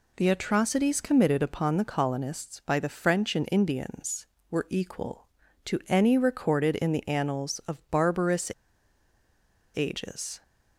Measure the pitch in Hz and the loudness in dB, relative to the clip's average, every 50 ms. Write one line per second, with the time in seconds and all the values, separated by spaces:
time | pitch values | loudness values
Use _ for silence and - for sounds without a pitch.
0 | _ _ _ - 185 185 190 185 - - 208 208 226 - - 269 277 285 285 - | _ _ _ 0 2 2 2 0 0 0 2 2 2 2 0 0 0 0 -2 -2
1 | - - 294 269 202 147 143 135 147 139 - - 160 151 156 180 214 - - - | 0 2 4 6 6 6 4 2 0 -2 -2 -2 0 0 2 0 -2 -2 0 0
2 | 139 127 127 127 135 131 156 - - - - - _ - 143 143 143 143 - - | 0 0 0 -2 -4 -6 -8 -10 -14 -16 -18 -14 _ -2 -2 -2 -2 -4 -8 0
3 | - 175 170 196 214 - - 156 151 - - 196 202 160 135 127 - - - - | 2 2 2 2 0 0 -2 -2 -2 2 2 2 2 2 0 -4 -4 -8 -12 -10
4 | - - - - - _ _ _ _ _ 165 165 - - - 185 180 180 - - | -10 -10 -10 -10 -12 _ _ _ _ _ -4 -4 -4 -2 -4 -4 -4 -4 -6 -8
5 | - - - - _ _ _ _ _ _ _ _ _ - - - - - 190 185 | -8 -8 -8 -12 _ _ _ _ _ _ _ _ _ -4 -4 -4 -2 2 2 4
6 | 202 233 254 262 254 254 247 - - - 151 143 147 156 151 - - 165 156 151 | 6 6 4 4 2 0 -2 0 0 0 2 2 2 0 0 0 0 0 0 0
7 | - - 147 143 143 143 139 139 139 143 - - _ - 156 - _ _ - 151 | -2 -2 -2 0 0 -2 -2 -4 -4 -6 -8 -8 _ -10 -10 -10 _ _ 0 2
8 | 160 175 175 180 180 175 175 175 - - - _ _ _ _ _ _ _ _ _ | 2 2 2 2 0 0 0 0 -2 -8 -10 _ _ _ _ _ _ _ _ _
9 | _ _ _ _ _ _ _ _ _ _ _ _ _ _ _ 143 147 135 - - | _ _ _ _ _ _ _ _ _ _ _ _ _ _ _ -4 -4 -4 -4 -8
10 | - - - - - - - - _ _ _ _ _ _ _ | -10 -12 -12 -12 -10 -12 -12 -14 _ _ _ _ _ _ _